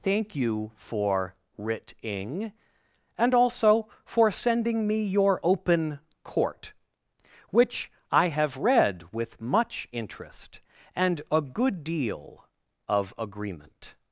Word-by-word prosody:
Thank 205 0 0
you 110 -5 -1
for 100 -4 -2 0.2
writ 110 +2 -5
ing 115 - -5 0.6
and 245 +1 +4
also 230 -3 +5 0.2
for 225 -2 +4
sending 230 0 +1
me 215 +1 +1
your 195 -1 +3
Open 170 -5 +2 0.2
Court," - - -3 0.8
which 245 +1 +3 0.2
I 180 - +5
have 150 -3 0
read 100 - +3
with 115 0 -6
much 210 - 0
interest 115 -4 -10 0.3
and 180 -3 +2
a 155 +1 +4
good 180 - -1
deal 155 -8 -5 0.4
of 100 -2 0
agreement. 100 -8 -9
160 Hz, 110 wpm, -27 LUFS, -, 0.8 s, also